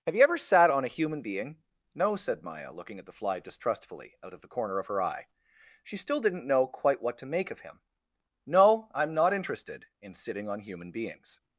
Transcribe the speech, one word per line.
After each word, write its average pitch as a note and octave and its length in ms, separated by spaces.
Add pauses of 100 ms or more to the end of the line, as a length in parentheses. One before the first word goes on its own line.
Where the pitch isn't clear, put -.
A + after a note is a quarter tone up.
Have E3 80
you A#3 80
ever E4 140
sat F3 340
on C#3 120
a B2 120
human D#3 260
being?" A2+ 380 (340)
"No," G#3 220
said A2 260
Maya, D2+ 320
looking F2 240
at F#2 80
the - 60
fly G2 280
distrustfully F2 840
out F#2 100
of E2+ 80
the - 60
corner G2+ 320
of F#2 80
her G2 160
eye. E2 260 (560)
She G#3 140
still C#4+ 240
didn't D#3 260
know C3 200
quite - 340
what A#2 160
to C3 80
make F3 240
of - 100
him. - 220 (640)
"No, G#3 480
I'm D3+ 200
not E3+ 200
interested B2+ 540 (120)
in G2 140
sitting G#2 340
on G#2 140
human F2 280
beings." F#2 520 (160)